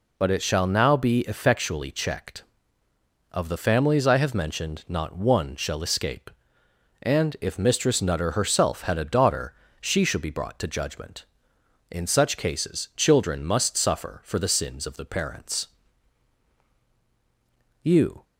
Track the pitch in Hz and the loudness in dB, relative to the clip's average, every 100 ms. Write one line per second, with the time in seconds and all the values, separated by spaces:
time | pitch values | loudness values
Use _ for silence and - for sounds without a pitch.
0 | _ _ 95 95 - 98 92 104 127 147 | _ _ 0 0 0 0 2 4 4 4
1 | 127 120 - 107 135 117 - 76 69 - | 4 2 0 0 2 2 -2 -6 -6 -6
2 | - 67 - - _ _ _ _ _ _ | -6 -6 -10 -20 _ _ _ _ _ _
3 | _ _ _ - 82 87 - 113 147 151 | _ _ _ -6 -4 -2 2 4 4 4
4 | 131 127 147 117 80 - 80 78 - 87 | 4 4 2 -2 -4 -4 -6 -8 -6 -4
5 | 78 87 110 120 71 67 - 78 82 - | -4 -2 2 2 2 -6 -4 -4 -2 -2
6 | 76 62 - _ _ _ _ _ _ _ | -4 -8 -16 _ _ _ _ _ _ _
7 | - 147 160 - 92 - 104 - - - | 0 2 0 -2 -6 2 2 2 0 0
8 | 92 82 85 104 98 - 113 - - 85 | 0 0 0 -2 0 2 2 0 -4 -4
9 | 78 120 131 65 62 _ _ _ - 196 | 0 4 4 2 -10 _ _ _ -2 2
10 | 190 85 76 73 - - 80 - 73 - | 2 0 -4 -6 -8 -6 -6 -4 -6 -8
11 | - - _ _ _ _ _ _ _ 85 | -16 -18 _ _ _ _ _ _ _ -8
12 | 85 - 147 - - - - - - - | 0 2 2 0 -4 -4 -8 -8 -10 -2
13 | - 147 87 71 76 113 - - - 80 | 4 4 4 -6 -2 0 0 0 0 -2
14 | - - - 98 95 - 71 65 76 - | -6 -16 -6 -4 0 -2 -4 -8 -10 -10
15 | 76 92 71 - - - - _ _ _ | -8 -6 -6 -10 -8 -8 -8 _ _ _
16 | _ _ _ _ _ _ _ _ _ _ | _ _ _ _ _ _ _ _ _ _
17 | _ _ _ _ _ _ _ _ 151 170 | _ _ _ _ _ _ _ _ 4 4
18 | 101 50 _ | 4 -2 _